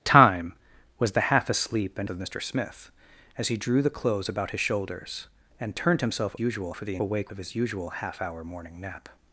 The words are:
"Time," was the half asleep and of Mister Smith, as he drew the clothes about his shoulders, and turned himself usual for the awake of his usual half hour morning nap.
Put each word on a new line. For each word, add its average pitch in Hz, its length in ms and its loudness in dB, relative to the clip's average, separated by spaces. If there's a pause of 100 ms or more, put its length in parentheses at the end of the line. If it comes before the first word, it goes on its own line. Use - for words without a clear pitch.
"Time," 92 520 8 (420)
was 110 140 2
the 113 100 4
half - 280 2
asleep 107 500 -2
and 101 100 -4
of 92 80 -6
Mister 92 220 -8
Smith, - 520 -6 (460)
as 117 120 -4
he 117 80 -2
drew 123 240 2
the 139 80 2
clothes 104 400 -2
about 98 220 -4
his - 100 -4
shoulders, 95 720 -4 (300)
and 110 160 -6
turned 123 260 2
himself 110 360 -2
usual 107 360 -2
for - 120 -10
the 98 160 -4
awake 104 320 -2
of 98 80 -10
his 92 160 -10
usual 110 360 -4
half - 300 -8
hour 82 240 -6
morning 85 360 -12
nap. 90 300 -12 (220)